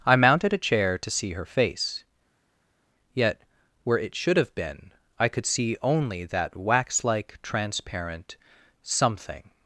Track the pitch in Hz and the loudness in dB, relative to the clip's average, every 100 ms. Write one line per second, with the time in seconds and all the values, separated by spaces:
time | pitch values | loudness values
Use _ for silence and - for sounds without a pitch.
0 | - 127 127 156 202 202 - 113 95 92 | 6 8 8 6 2 -2 0 2 2 -2
1 | - - 101 90 82 - 110 - - - | -4 -6 -6 -8 -4 0 0 0 -8 -8
2 | _ _ _ _ _ _ _ _ _ _ | _ _ _ _ _ _ _ _ _ _
3 | _ 127 110 - _ _ _ _ - 117 | _ 0 0 -2 _ _ _ _ -2 0
4 | 98 - - 180 131 - 80 71 - _ | -2 -4 0 2 0 -4 -8 -8 -18 _
5 | _ _ 117 - - - 117 107 127 160 | _ _ -2 0 -4 -2 -2 -2 0 0
6 | 131 90 87 92 85 95 98 123 127 - | 0 -4 -4 -4 -4 -4 0 0 0 -2
7 | 123 107 - - - 110 107 104 - 92 | 0 -2 -4 -16 -6 -4 -4 -8 -8 -8
8 | 85 82 - - _ - _ _ - - | -8 -10 -14 -20 _ -20 _ _ -6 0
9 | 127 101 - - - _ | 0 0 -10 -14 -16 _